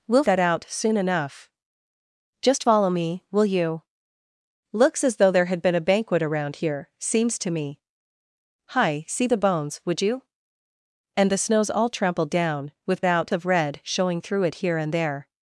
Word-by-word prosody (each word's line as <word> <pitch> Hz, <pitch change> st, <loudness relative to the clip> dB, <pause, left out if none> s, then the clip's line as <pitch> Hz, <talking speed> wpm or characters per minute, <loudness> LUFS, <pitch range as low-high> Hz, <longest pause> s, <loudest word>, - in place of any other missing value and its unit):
"We'll 255 Hz, +5 st, +5 dB
that 185 Hz, -2 st, +4 dB
out 170 Hz, -2 st, +1 dB
soon 220 Hz, -2 st, 0 dB
enough. 180 Hz, -7 st, -3 dB, 0.9 s
Just 260 Hz, +2 st, +2 dB
follow 210 Hz, -5 st, +5 dB
me, 175 Hz, 0 st, -3 dB
will 210 Hz, +1 st, +3 dB
you? 170 Hz, -5 st, -1 dB, 0.9 s
Looks 270 Hz, +8 st, +3 dB
as 255 Hz, -6 st, +1 dB
though 195 Hz, -2 st, +6 dB
there 180 Hz, -1 st, +3 dB
had 185 Hz, -2 st, -3 dB
been 180 Hz, -1 st, +2 dB
a 175 Hz, -, +2 dB
banquet 190 Hz, -1 st, +1 dB
around 150 Hz, -2 st, -3 dB
here, 145 Hz, -5 st, -4 dB
seems 230 Hz, 0 st, +1 dB
to 185 Hz, -, -3 dB
me. 145 Hz, -3 st, -5 dB, 0.9 s
Hi! 160 Hz, -, 0 dB
see 250 Hz, -, -1 dB
the 245 Hz, -1 st, +2 dB
bones, 165 Hz, -8 st, -1 dB
would 175 Hz, -3 st, -2 dB
you? 235 Hz, +7 st, -1 dB, 0.9 s
And 195 Hz, 0 st, +3 dB
the 195 Hz, -, +2 dB
snow's 215 Hz, +2 st, +2 dB
all 230 Hz, +3 st, 0 dB
trampled 175 Hz, -8 st, -1 dB
down, 150 Hz, -5 st, -1 dB, 0.2 s
with 185 Hz, 0 st, -2 dB
out 170 Hz, -1 st, +1 dB
of 180 Hz, -2 st, -2 dB
red 160 Hz, -5 st, +1 dB
showing 180 Hz, -3 st, -1 dB
through 200 Hz, +2 st, -2 dB
it 165 Hz, -4 st, -1 dB
here 175 Hz, -3 st, -2 dB
and 155 Hz, 0 st, -4 dB
there." 145 Hz, -4 st, -2 dB
180 Hz, 175 wpm, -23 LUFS, 160-210 Hz, 0.9 s, though